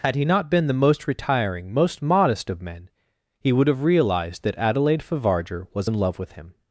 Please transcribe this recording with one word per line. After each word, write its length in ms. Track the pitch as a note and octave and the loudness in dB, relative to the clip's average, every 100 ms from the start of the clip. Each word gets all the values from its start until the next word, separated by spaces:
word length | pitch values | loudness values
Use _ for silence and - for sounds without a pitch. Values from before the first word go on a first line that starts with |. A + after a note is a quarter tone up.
Had 140 | C#3 | -2
he 100 | C3+ | -2
not 240 | D3 G3 D3+ | 0 0 2
been 160 | F3 | 0
the 80 | D#3 | 2
most 320 | C3 C#3 D3+ | 4 4 2
retiring, 640 | - C3 - C3 G2+ F2+ F#2 | -2 -4 0 0 0 -4 -4
most 300 | A#2+ E3+ - | 0 0 0
modest 480 | D3 F#3+ E3+ G#2 - | 0 2 2 0 -4
of 100 | F2 | -8
men 300 | F2 E2+ F2+ _ _ _ _ _ | -8 -12 -18 _ _ _ _ _
he 140 | C3+ | 0
would 140 | B2 C#3 | 4 2
have 160 | C3 | 2
realized 580 | D3+ F3 A#2 F2+ E2+ F2 | 2 2 2 0 -4 -6
that 140 | G#2+ - | -6 -2
Adelaide 440 | A2 C3 D3 D#3 | 0 2 0 0
Favarger 680 | - D#3 A2+ F2+ F2 F2 F#2 | -2 -2 0 0 -2 -10 -8
was 180 | G2+ G2+ | -4 -2
in 80 | |
love 240 | A2 F#2 F2+ | 0 -2 -2
with 140 | F#2 | -12
him. 200 | - E2 _ _ | -12 -20 _ _